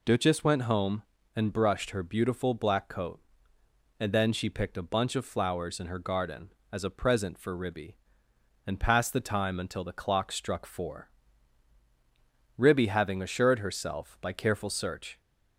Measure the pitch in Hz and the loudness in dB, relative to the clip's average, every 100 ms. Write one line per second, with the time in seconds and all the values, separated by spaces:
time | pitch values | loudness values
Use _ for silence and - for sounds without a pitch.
0 | - 120 160 156 151 147 117 107 98 104 | 4 4 4 4 2 2 2 2 2 -2
1 | - _ _ - 107 110 110 98 - 101 | -6 _ _ -2 0 2 2 2 -4 -8
2 | 87 107 117 120 127 117 107 98 - - | -4 0 0 2 -2 0 2 0 -2 -8
3 | 85 - _ _ _ _ _ _ _ _ | -6 -8 _ _ _ _ _ _ _ _
4 | 107 110 110 110 110 - - - 87 110 | 0 4 2 2 -4 -2 -4 -4 -2 0
5 | 123 135 - - 92 90 87 - 90 90 | 0 -2 -4 -2 0 -2 -6 -8 -8 -6
6 | 87 92 90 69 90 _ _ 101 92 - | -2 -2 -2 -8 -16 _ _ -6 -6 -2
7 | 127 120 98 80 - 90 90 82 80 - | 2 2 0 -6 -8 -6 -6 -8 -16 -18
8 | _ _ _ _ _ _ - 95 - 117 | _ _ _ _ _ _ -8 -2 4 4
9 | 120 131 - 104 95 90 92 98 90 - | 2 -4 -2 -2 -2 -4 -6 -6 -8 -8
10 | - 95 95 - - 87 - - 85 - | 0 0 0 -8 -4 -6 -6 -8 -8 -8
11 | - _ _ _ _ _ _ _ _ _ | -18 _ _ _ _ _ _ _ _ _
12 | _ _ _ _ _ - 131 139 110 107 | _ _ _ _ _ 4 6 6 4 2
13 | 101 95 92 - 127 123 101 - 82 73 | 0 -2 -4 2 4 4 -2 -6 -6 -6
14 | - - 90 92 113 104 104 - 98 73 | -10 -8 -8 -2 0 0 -4 -4 -4 -6
15 | - - _ _ _ | -12 -18 _ _ _